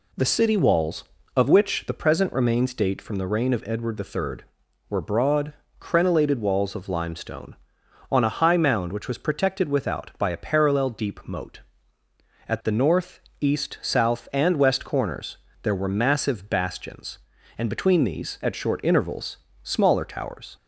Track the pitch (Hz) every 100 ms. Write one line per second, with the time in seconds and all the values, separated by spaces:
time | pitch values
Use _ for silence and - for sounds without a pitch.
0 | _ - 127 - 226 214 127 87 78 -
1 | - _ _ - 123 185 202 - - -
2 | 156 165 190 - 120 117 127 - 98 98
3 | - 101 95 107 127 120 110 113 113 104
4 | 98 95 71 65 - _ _ _ _ 98
5 | 80 104 135 147 147 - _ _ - 165
6 | 180 165 147 131 104 98 101 101 95 85
7 | 85 82 - 71 - - _ _ _ _
8 | - 131 117 - 165 175 156 110 87 101
9 | - 120 - 147 190 - 156 139 113 80
10 | - - 95 87 - 156 151 143 131 110
11 | 104 - - 85 62 - - _ _ _
12 | _ _ _ _ - 110 - 107 143 180
13 | 175 - _ _ 143 143 - - - 135
14 | 117 120 - 139 165 156 135 - - 139
15 | 104 71 - - _ _ 107 95 95 98
16 | 123 143 - 110 98 95 92 - - -
17 | - - _ _ _ - 117 - 190 175
18 | 113 80 - - 123 - 117 98 160 170
19 | 85 - - - _ _ - - 196 107
20 | 80 - 55 - - -